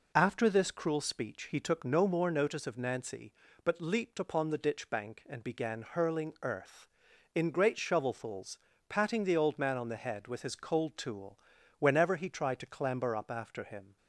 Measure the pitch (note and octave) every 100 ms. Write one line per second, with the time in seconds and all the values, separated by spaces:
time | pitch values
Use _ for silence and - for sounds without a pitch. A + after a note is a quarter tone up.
0 | _ D3+ F#3 - A3+ G3 F#3 - E3 D3+
1 | - - A2 - - D3 - E3 B2+ D#3
2 | G3+ F3 F3 D#3 D3 D3+ - A#2+ B2 B2+
3 | - A#2 A2+ _ - - - - D#3+ A3
4 | A3 - F#3 E3 D#3 D3+ D3+ - - A2+
5 | G#2 A2 - B2 B2+ A2+ A#2 A2 A2 F3
6 | E3 D#3+ D#3 - C3+ G2 - - - _
7 | _ _ _ E3+ E3 D#3 G#3 A3+ - F3
8 | C3 - A2+ F#2+ F#2 - _ _ _ G3+
9 | G#3 A3+ F#3+ E3 D3+ C3+ C#3 C3 A#2 A2+
10 | B2+ G#2 A#2+ A#2+ C3+ - - D#3+ D#3+ -
11 | C#3 G#2 G2 G#2 _ _ _ _ C#3+ C#3+
12 | E3+ F3+ B2+ - C#3+ B2+ - - C3+ B2+
13 | B2 A2 - A#2 A2 - G2+ G#2 G2 _